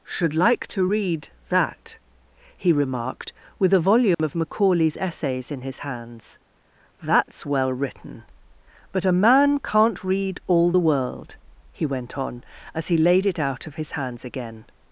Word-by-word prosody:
"Should 165 -4 -2
like 225 +9 +3
to 190 -3 +1
read 185 -6 -1 0.2
that," - - -1 0.6
he 180 -2 +3
remarked, 130 -4 -3 0.2
with 190 0 +3
a 190 - +6
volume 195 -3 +3
of 155 - -2
Macaulay's 165 -1 +1
Essays 145 -7 -4
in 140 - -5
his 135 +1 -8
hands. 120 -4 -9 0.6
"That's - - +1
well 135 -2 0
written. 130 +1 -7 0.7
But 190 -1 -1
a 185 - +3
man 270 +10 +5
can't 215 -3 +2
read 190 0 -2
all 175 -1 +4
the 180 +1 +3
world," 145 -7 -1 0.3
he 155 - -3
went 130 -3 -5
on, 130 -2 -5 0.3
as 160 +3 -4
he 170 - +3
laid 175 +4 +4
it 185 -5 0
out 135 -2 -2
of 160 -1 -11
his 155 -2 -6
hands 125 -4 -5
again. 115 -3 -9
160 Hz, 155 wpm, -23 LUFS, 135-190 Hz, 0.7 s, a